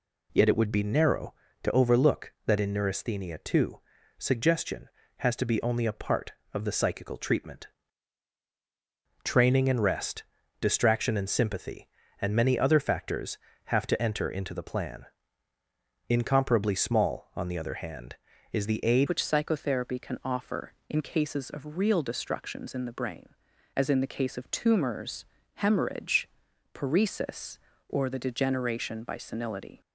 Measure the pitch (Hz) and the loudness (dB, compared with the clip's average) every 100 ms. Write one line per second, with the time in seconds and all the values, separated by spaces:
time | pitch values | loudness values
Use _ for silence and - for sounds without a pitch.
0 | _ _ _ 95 104 104 110 104 104 127 | _ _ _ 4 4 4 2 2 2 2
1 | 160 65 - _ _ _ - 131 120 120 | 2 2 -4 _ _ _ 0 4 6 6
2 | 143 - - _ - 104 101 101 101 95 | 6 2 -8 _ 0 2 2 0 0 -2
3 | - 101 92 80 - 160 113 - _ _ | -4 -4 -6 -8 0 2 2 -2 _ _
4 | _ _ - 120 151 165 - - - _ | _ _ -2 2 2 2 -2 -8 -10 _
5 | _ _ 123 - 117 117 120 120 113 - | _ _ -2 0 0 2 2 0 0 -2
6 | - 120 - - _ 101 107 - 92 - | -2 -2 -2 -18 _ -4 -2 0 -2 -2
7 | - 65 - 113 73 69 - _ _ _ | -10 -10 -2 -2 -2 -16 -18 _ _ _
8 | _ _ _ _ _ _ _ _ _ _ | _ _ _ _ _ _ _ _ _ _
9 | _ _ - 131 123 131 131 127 101 82 | _ _ 0 4 4 4 2 2 2 2
10 | - - - _ _ _ 104 - 113 110 | -6 -10 -16 _ _ _ -2 4 4 4
11 | - 107 98 - 110 95 - 60 - _ | 0 -2 -2 0 0 -2 -8 -12 -16 _
12 | _ _ 101 107 123 131 139 151 - 92 | _ _ 0 2 2 2 4 4 2 -2
13 | - 65 57 - _ _ - 110 - - | -2 -6 -4 -12 _ _ 0 0 2 0
14 | 117 104 78 90 95 87 - 107 82 58 | 0 0 -2 -2 -4 -8 -6 -4 -4 -8
15 | - _ _ _ _ _ _ _ _ _ | -16 _ _ _ _ _ _ _ _ _
16 | _ 120 117 135 135 113 104 95 - 113 | _ 0 4 2 4 2 2 0 0 2
17 | 90 62 - - 92 90 78 67 82 71 | 2 -2 -8 -6 -4 -4 -4 -6 -8 -10
18 | 62 - _ _ _ 104 101 110 117 123 | -14 -18 _ _ _ -4 -2 0 2 2
19 | 139 175 - 151 151 151 - 131 123 127 | 2 0 0 -2 0 -2 0 -2 -2 -6
20 | - 131 135 127 - 78 - _ _ 151 | -6 -6 -4 -4 -4 -8 -8 _ _ -4
21 | - 160 151 147 127 - 151 156 208 196 | -2 -2 -2 -4 -6 -10 -8 -2 2 2
22 | 127 - - - - - - 127 120 120 | 0 -6 -4 -6 -6 -10 -8 -6 -6 -6
23 | 117 85 - _ _ _ _ - 139 135 | -6 -8 -18 _ _ _ _ -2 2 2
24 | 131 - 131 - - - 226 220 135 98 | 0 -2 -4 -4 -8 -2 2 4 2 -2
25 | 104 - - _ _ - 202 202 123 - | -8 -12 -16 _ _ -2 2 2 0 -4
26 | - - - _ _ _ _ - 135 160 | -2 -2 -4 _ _ _ _ -6 2 4
27 | 220 - - - - - _ _ _ 139 | 2 0 -6 -6 -14 -16 _ _ _ -2
28 | 135 127 131 120 135 131 123 113 - 110 | 0 -2 -4 0 0 2 -2 -4 -4 -6
29 | 117 - - 113 117 98 - - _ | -6 -8 -6 -6 -4 -6 -8 -18 _